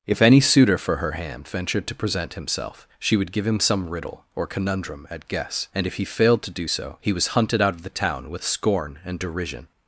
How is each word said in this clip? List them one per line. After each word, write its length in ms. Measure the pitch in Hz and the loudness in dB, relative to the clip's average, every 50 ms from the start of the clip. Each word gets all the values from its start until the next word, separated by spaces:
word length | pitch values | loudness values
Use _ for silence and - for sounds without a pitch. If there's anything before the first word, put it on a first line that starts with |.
| _ | _
If 140 | - 101 - | -2 4 6
any 180 | 113 117 131 139 | 8 10 10 8
suitor 380 | 135 - - 143 131 104 92 | 8 6 8 8 8 8 6
for 200 | 85 - - 82 | 2 0 -2 -2
her 160 | 73 82 78 76 | -2 -2 -4 -4
hand 340 | 80 85 76 64 65 73 | -6 -8 -10 -10 -12 -12
ventured 400 | - - 92 87 - - 104 - | -8 -6 -6 -4 -2 -4 -4 -4
to 80 | - - | -4 -6
present 400 | - - 92 78 92 82 - - | -4 -4 -2 -2 -2 -4 -6 -8
himself, 520 | - - - - - 53 - - - - _ _ _ | -10 -6 -6 -6 -4 -6 -8 -10 -14 -20 _ _ _
she 180 | - - 113 | 0 2 2
would 140 | 101 98 87 | 2 2 0
give 160 | - 104 98 | -2 -2 0
him 120 | 113 110 101 | 0 0 0
some 300 | - - 110 98 90 82 | 2 2 0 0 -2 -4
riddle 360 | 85 85 78 - - - _ _ _ | -6 -8 -8 -10 -12 -14 _ _ _
or 100 | - 85 | -6 -6
conundrum 640 | - - - 95 98 95 95 87 - 76 71 71 - | -4 -4 -4 -2 -2 -2 -2 -4 -8 -12 -14 -12 -12
at 180 | 85 78 - | -12 -12 -8
guess, 400 | - - 82 71 - - - - _ _ | -6 -6 -6 -6 -6 -6 -8 -8 _ _
and 140 | 98 90 | -4 -4
if 80 | 87 - | -4 -4
he 100 | - 98 | -4 -6
failed 380 | - - - 113 113 120 117 - | -6 0 2 4 4 4 2 0
to 80 | - | -8
do 160 | 87 92 85 | -6 -6 -4
so, 320 | 76 - - - 69 71 _ | -4 -4 -6 -6 -10 -12 _
he 120 | - 104 95 | -4 -2 -2
was 160 | 87 - - | 0 -2 0
hunted 320 | - 123 113 104 - 104 | 2 2 2 2 2 2
out 140 | 104 98 90 | 2 2 0
of 80 | 82 82 | -4 -12
the 60 | 95 | -12
town 400 | _ - 101 87 73 65 67 73 | _ -2 -2 -2 -2 -4 -8 -10
with 140 | 80 - - | -10 -6 -4
scorn 560 | - - - - 110 101 90 76 73 73 76 85 | -6 -6 0 0 0 2 0 -2 -6 -12 -12 -8
and 140 | 90 92 82 | -8 -6 -4
derision. 500 | 90 87 80 92 87 80 69 60 - _ _ _ _ | -6 -4 -4 -4 -6 -6 -8 -12 -14 _ _ _ _